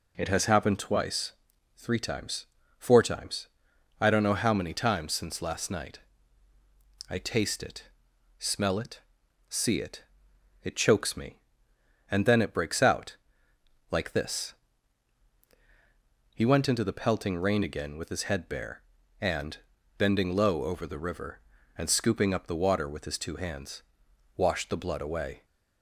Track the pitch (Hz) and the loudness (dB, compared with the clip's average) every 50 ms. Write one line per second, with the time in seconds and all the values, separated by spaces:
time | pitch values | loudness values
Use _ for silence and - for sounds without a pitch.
0 | _ _ _ - 87 87 95 92 - - 110 104 - 107 98 - - - 104 104 | _ _ _ -6 -2 0 2 2 4 6 4 6 6 4 0 0 -2 -2 -2 -2
1 | 82 85 - - - - _ _ _ _ _ _ _ _ _ - - - 120 113 | 0 -2 -4 -6 -8 -8 _ _ _ _ _ _ _ _ _ -14 -4 -4 -4 -2
2 | - - 73 - - - - - - _ _ _ _ _ _ _ - - 123 117 | -2 -6 -6 -8 -8 -10 -10 -10 -12 _ _ _ _ _ _ _ 4 8 8 8
3 | - - 87 - - - - - - _ _ _ _ _ _ _ _ _ _ _ | 8 6 -4 -6 -8 -12 -12 -12 -12 _ _ _ _ _ _ _ _ _ _ _
4 | 110 107 107 107 104 101 101 98 107 113 110 98 90 82 80 - - 117 104 85 | 2 4 4 4 4 2 2 2 2 2 2 2 0 -4 -6 -2 0 0 0 0
5 | 78 76 - - 87 80 - - 85 82 80 - - - 98 82 71 - - - | -4 -6 -6 -6 -6 -8 -8 -6 -6 -6 -6 -6 -6 -6 -6 -8 -8 -12 -14 -20
6 | _ _ _ _ _ _ _ _ _ _ _ _ _ _ _ _ _ _ _ _ | _ _ _ _ _ _ _ _ _ _ _ _ _ _ _ _ _ _ _ _
7 | - - 92 92 - - - 117 104 - - - - - - - - - _ _ | -12 -8 -8 -8 -6 -2 0 0 0 0 -4 -8 -10 -12 -14 -16 -20 -20 _ _
8 | _ _ _ _ _ _ _ _ - - - - 104 98 92 104 123 - - - | _ _ _ _ _ _ _ _ -6 -6 -2 0 0 0 0 -2 -4 -8 -14 -20
9 | _ _ _ _ _ _ _ _ _ _ - - - 127 101 67 - - - - | _ _ _ _ _ _ _ _ _ _ -6 -2 0 0 0 -2 -4 -8 -12 -18
10 | - _ _ _ _ _ _ _ _ _ _ _ _ - - - - - - - | -20 _ _ _ _ _ _ _ _ _ _ _ _ -8 -4 0 4 6 6 6
11 | - - - - 69 - - _ _ _ _ _ _ _ _ _ _ _ _ _ | 4 -4 -6 -6 -12 -12 -14 _ _ _ _ _ _ _ _ _ _ _ _ _
12 | _ _ 98 98 98 127 120 113 104 - - 95 85 - - - 131 120 85 - | _ _ 0 2 6 6 6 6 4 0 -2 -4 -4 -2 0 4 4 4 4 2
13 | - - - _ _ _ _ _ _ _ _ _ _ _ _ _ _ _ 90 82 | -4 -16 -20 _ _ _ _ _ _ _ _ _ _ _ _ _ _ _ -2 -2
14 | 80 - - 110 - - - - - - - _ _ _ _ _ _ _ _ _ | -2 0 -2 -2 -2 -2 -6 -6 -6 -8 -12 _ _ _ _ _ _ _ _ _
15 | _ _ _ _ _ _ _ _ _ _ _ _ _ _ _ _ _ _ _ _ | _ _ _ _ _ _ _ _ _ _ _ _ _ _ _ _ _ _ _ _
16 | _ _ _ _ _ _ _ - 110 120 139 139 135 - 127 113 104 95 - - | _ _ _ _ _ _ _ 0 4 6 6 4 4 2 0 2 0 -2 -4 -2
17 | - 117 110 - - 104 92 85 90 101 104 104 95 78 - 73 71 73 73 78 | 0 0 0 0 0 -2 -2 0 0 0 2 2 0 -2 -4 -8 -8 -8 -10 -10
18 | 82 - 92 98 - - 101 92 82 _ - 65 - - - - _ _ _ _ | -8 -8 -6 -8 -2 -2 -2 -4 -2 _ -8 -8 -8 -10 -14 -16 _ _ _ _
19 | _ _ _ _ 107 95 82 73 71 78 - - _ _ _ _ _ _ _ - | _ _ _ _ -2 -2 -2 -2 -6 -8 -12 -14 _ _ _ _ _ _ _ 2
20 | 104 101 101 98 95 90 90 98 107 104 87 76 62 78 90 82 85 76 - 73 | 2 4 4 2 2 0 2 4 4 4 2 0 -2 -4 -4 -6 -8 -10 -8 -6
21 | 80 87 85 - 67 - - - _ - _ _ _ _ _ - 87 82 - - | -6 -6 -6 -6 -10 -12 -14 -16 _ -20 _ _ _ _ _ -6 -2 0 0 2
22 | - 117 110 - 107 98 92 87 - - 87 80 90 95 95 82 76 71 73 76 | 2 0 2 2 2 0 0 -2 -4 -4 -2 0 2 2 2 2 0 -6 -8 -10
23 | - - - - - 87 78 - 90 87 78 71 69 - - - _ _ _ _ | -8 -8 -8 -8 -8 -8 -8 -6 -6 -8 -8 -10 -12 -14 -16 -18 _ _ _ _
24 | _ _ _ _ _ _ _ - 92 87 - - - - 101 82 82 87 82 - | _ _ _ _ _ _ _ 0 0 2 2 0 -6 -6 -6 -6 -4 -6 -6 -6
25 | 73 76 80 82 73 67 - - _ _ _ _ _ _ _ _ | -6 -6 -4 -4 -6 -6 -10 -14 _ _ _ _ _ _ _ _